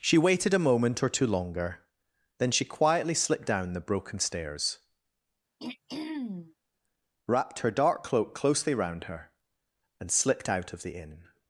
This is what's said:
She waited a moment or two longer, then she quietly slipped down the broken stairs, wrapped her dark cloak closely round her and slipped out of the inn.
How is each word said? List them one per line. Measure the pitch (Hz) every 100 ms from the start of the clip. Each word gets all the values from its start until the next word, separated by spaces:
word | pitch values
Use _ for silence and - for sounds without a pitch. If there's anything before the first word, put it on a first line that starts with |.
She | - 170
waited | 180 180 208
a | 190
moment | 156 120 120 120
or | 127
two | - 127
longer, | 95 90 85 87 - _ _ _ _ _ _
then | 127
she | -
quietly | - - 156 165 160
slipped | 156 - 156
down | - 101 90
the | 87 -
broken | 98 - 98
stairs, | - 90 78 73 - - _ _ _ _ _ _ _ _ 247 - _ 277 311 302 233 180 160 _ _ _ _ _ _ _ -
wrapped | 120 - -
her | 117
dark | 110 151 -
cloak | - 120 104
closely | - 143 147 -
round | 127 87 85
her | - 82 - _ _ _ _ _ _ _
and | 90
slipped | - 131 131 -
out | 92 87
of | 90
the | 92
inn. | 90 76 78 87 _